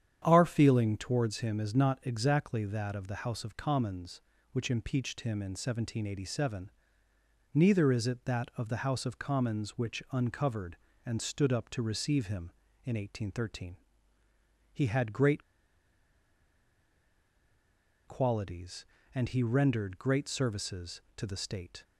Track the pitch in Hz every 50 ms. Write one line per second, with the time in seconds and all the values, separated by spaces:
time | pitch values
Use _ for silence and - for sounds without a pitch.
0 | _ _ _ _ - 160 165 170 175 - - - 151 139 127 123 117 107 107 -
1 | - - 123 123 117 113 107 - - 113 107 107 107 104 104 131 139 135 131 -
2 | - 139 120 110 110 143 143 147 - - - 113 107 98 104 110 104 101 101 104
3 | 95 95 104 - - 123 110 - - 110 - - - 151 147 135 117 104 92 90
4 | 90 87 - - _ _ _ _ _ _ - 127 123 - 127 113 - - - 139
5 | 120 - - - - 120 107 104 101 98 95 - - 131 113 117 110 - - 117
6 | 107 101 101 95 95 - - - 147 127 104 92 92 98 _ _ _ _ _ _
7 | _ _ _ _ _ _ _ _ _ _ - 143 170 196 214 180 156 135 127 120
8 | 110 127 123 120 _ - 123 117 120 - _ - 120 110 123 110 131 135 131 120
9 | - 127 - _ - - 139 135 123 113 110 107 104 101 - - 120 110 - -
10 | - _ - 127 123 120 - - 143 139 110 107 92 85 87 _ _ _ _ _
11 | _ 120 117 110 - - - - 151 131 127 117 - - - - 117 113 107 -
12 | - - 147 139 113 95 104 90 85 85 _ _ _ _ _ _ - 127 117 107
13 | 101 101 - - 110 98 - - 117 104 - - 95 87 92 - _ _ _ _
14 | _ _ _ _ _ _ _ _ _ _ _ _ _ _ _ - 151 113 107 131
15 | 123 110 104 - 135 143 147 - _ _ _ _ _ _ _ _ _ _ _ _
16 | _ _ _ _ _ _ _ _ _ _ _ _ _ _ _ _ _ _ _ _
17 | _ _ _ _ _ _ _ _ _ _ _ _ _ _ _ _ _ _ _ _
18 | _ _ - - 131 123 117 107 101 - 87 87 87 87 - - - _ _ _
19 | _ _ - 135 120 113 - 127 120 113 117 139 143 139 120 113 104 95 92 _
20 | - 131 135 139 147 - - - 139 120 104 101 - - 104 90 87 85 - -
21 | _ _ _ - - 98 98 - - - - 95 87 - - - - _ _